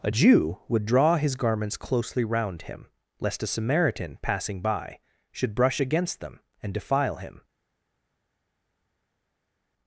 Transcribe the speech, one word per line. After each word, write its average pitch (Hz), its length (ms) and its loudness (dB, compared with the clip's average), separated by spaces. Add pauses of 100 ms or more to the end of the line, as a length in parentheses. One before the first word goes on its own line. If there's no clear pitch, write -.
A 104 60 0
Jew 110 520 6 (100)
would 110 160 2
draw 139 320 4
his 143 180 0
garments 110 400 -2
closely - 480 -2
round 107 400 -4
him - 240 -12 (320)
lest - 240 -4
a 107 40 -4
Samaritan 117 720 -2
passing 98 400 -4
by 104 380 -4 (340)
should 107 220 -4
brush 123 260 2
against 151 400 -2
them 73 180 -12 (240)
and 110 100 -4
defile 117 440 0
him. 87 260 -14 (2500)